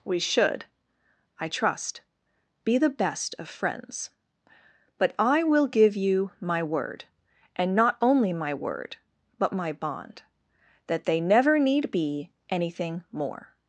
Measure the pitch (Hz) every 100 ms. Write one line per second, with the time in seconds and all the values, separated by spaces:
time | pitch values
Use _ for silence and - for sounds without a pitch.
0 | - 180 - - 208 - - _ _ _
1 | _ _ _ - 160 - 214 - - -
2 | _ _ _ _ _ _ - 247 302 -
3 | 180 - - - 160 - 175 - - -
4 | - _ _ _ _ _ _ _ _ _
5 | 185 - 226 302 330 294 285 220 220 208
6 | 196 190 196 _ 175 170 160 151 117 -
7 | - _ _ _ _ - 185 190 233 -
8 | 240 277 208 170 147 143 143 67 - -
9 | _ _ _ _ 196 190 165 151 156 127
10 | - - _ _ _ _ _ _ - 165
11 | - 160 170 214 277 311 269 277 196 185
12 | 151 147 160 _ _ 180 170 - 165 170
13 | - 151 139 - - _